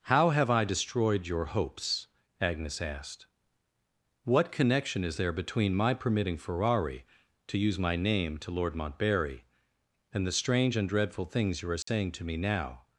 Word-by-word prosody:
'How 155 Hz, +6 st, +6 dB
have 145 Hz, -3 st, +3 dB
I 115 Hz, -3 st, +5 dB
destroyed 100 Hz, -1 st, +1 dB
your 85 Hz, -1 st, -2 dB
hopes?' -, -, -2 dB, 0.3 s
Agnes 80 Hz, -4 st, -2 dB
asked. 70 Hz, -2 st, -8 dB, 1.0 s
'What 170 Hz, +8 st, +4 dB
connection 135 Hz, -, +2 dB
is 80 Hz, -3 st, -4 dB
there 90 Hz, -3 st, 0 dB
between 95 Hz, +2 st, 0 dB
my 115 Hz, +6 st, +3 dB
permitting 105 Hz, -10 st, 0 dB
Ferrari 90 Hz, -, -1 dB, 0.4 s
to -, -, -2 dB
use 100 Hz, -1 st, +1 dB
my 85 Hz, -2 st, 0 dB
name 90 Hz, -5 st, 0 dB
to 90 Hz, -, -9 dB
Lord 85 Hz, -2 st, -2 dB
Montbarry, 75 Hz, -3 st, -1 dB, 0.7 s
and 95 Hz, -2 st, -1 dB
the 90 Hz, -, -2 dB
strange 125 Hz, 0 st, +3 dB
and 100 Hz, -3 st, +1 dB
dreadful 100 Hz, -2 st, -1 dB
things 95 Hz, -3 st, -1 dB
you 85 Hz, -, -6 dB
are 85 Hz, -, -1 dB
saying 95 Hz, 0 st, -2 dB
to 85 Hz, -, -9 dB
me 80 Hz, -1 st, -5 dB
now?' 85 Hz, -11 st, -2 dB
95 Hz, 160 wpm, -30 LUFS, 85-110 Hz, 1.0 s, How